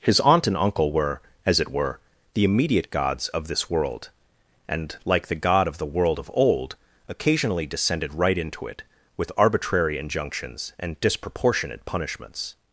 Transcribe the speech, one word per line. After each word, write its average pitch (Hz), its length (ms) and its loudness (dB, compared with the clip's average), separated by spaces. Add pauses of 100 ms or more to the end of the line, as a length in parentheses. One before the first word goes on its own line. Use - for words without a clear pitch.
His - 200 4
aunt 160 260 4
and 98 100 0
uncle 82 340 2
were, 73 300 0 (240)
as 90 140 4
it 78 100 -2
were, 71 300 -4 (340)
the 104 120 2
immediate 104 440 2
gods 69 400 -2
of 78 200 -6
this - 200 -4
world; 71 420 -2 (540)
and, 80 380 -6
like 90 240 2
the 85 80 -2
god 90 320 2
of 78 100 -6
the 78 80 -4
world 80 340 0
of 78 140 -12
old, 87 440 2 (320)
occasionally 117 560 0
descended 78 480 -4
right 90 240 2
into 80 280 -6
it, - 180 -12 (340)
with - 200 -4
arbitrary 85 600 4
injunctions 73 840 -8
and 85 220 -6
disproportionate - 840 -2
punishments. - 680 -8 (180)